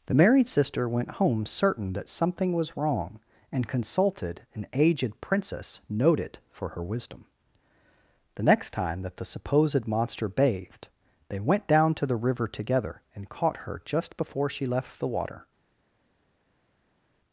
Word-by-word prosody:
The - - -3
married 230 - +7
sister 140 - +2
went 120 +1 -2
home 115 - +1
certain 105 - +2
that 100 - -7
something 180 +2 +1
was 165 -1 -2
wrong, 110 - -2 0.3
and 125 -4 -2
consulted 125 - 0
an 105 -2 -8
aged 140 -6 +2
Princess 195 0 0
noted 140 +9 +1
for - - -8
her 85 - -8
wisdom. 110 +7 -6 1.1
The - - -7
next - - +5
time 90 0 -4
that 90 -1 -9
the - - -7
supposed 145 -4 +2
monster 110 0 -1
bathed 100 -5 -1 0.4
they 100 - -6
went 185 - +1
down 155 0 +5
to 145 - -2
the 130 -3 0
river 120 0 -1
together 125 +5 -3
and 100 -2 -12
caught - - -1
her - - -10
just - - -3
before 140 +1 -2
she 140 0 -4
left 125 +1 -4
the - - -2
water. - - -5
130 Hz, 150 wpm, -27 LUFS, 110-155 Hz, 1.1 s, married